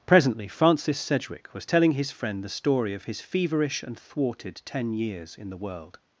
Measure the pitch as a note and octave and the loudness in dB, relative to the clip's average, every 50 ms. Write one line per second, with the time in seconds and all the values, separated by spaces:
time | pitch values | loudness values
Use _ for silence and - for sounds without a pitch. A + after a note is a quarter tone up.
0 | _ - F3+ F#3 C3 C3+ G#2+ A2 G#2 G2 - - D#3+ E3 E3+ D3 - - C#3 - | _ 8 8 8 8 6 0 -2 -8 -10 0 4 6 6 6 4 0 -4 -4 -4
1 | - - D3 B2+ - - E2 - _ - - G2+ - - - E3+ E3 E3 C#3+ C3+ | -2 -2 -2 -2 -2 -6 -14 -14 _ -12 -12 -12 -4 2 4 4 4 4 4 2
2 | C#3 C#3 - - - A2 G2+ G2 G2 F#2+ - - - D3 C#3 B2+ A#2 G2+ G2 G2 | -4 -6 -6 -6 -6 -6 -6 -6 -8 -8 -10 -4 0 0 0 2 0 -2 -6 -8
3 | - - G#2+ - - - - F#3 F3+ D#3 D#3 D3+ D3+ C#3 - - - - - - | -8 -10 -10 -10 -10 -4 -2 -2 0 0 0 0 -2 -2 -4 -8 -8 -10 -12 -14
4 | - - - D3+ C#3 B2 A2+ - - F#2 F2 - _ - - C3+ A#2 A2+ A2 G#2+ | -14 -10 -4 -2 -2 -2 -2 -6 -12 -12 -12 -12 _ -8 -6 -4 -4 -2 -2 -2
5 | A2+ A2 G2 F2 E2 E2 - - G#2+ F#2+ F#2+ F2 G2+ G2+ F#2 E2+ D#2 F2+ - - | -2 -4 -4 -8 -12 -14 -16 -14 -12 -12 -10 -8 -8 -8 -8 -10 -12 -14 -20 -20
6 | _ _ _ _ | _ _ _ _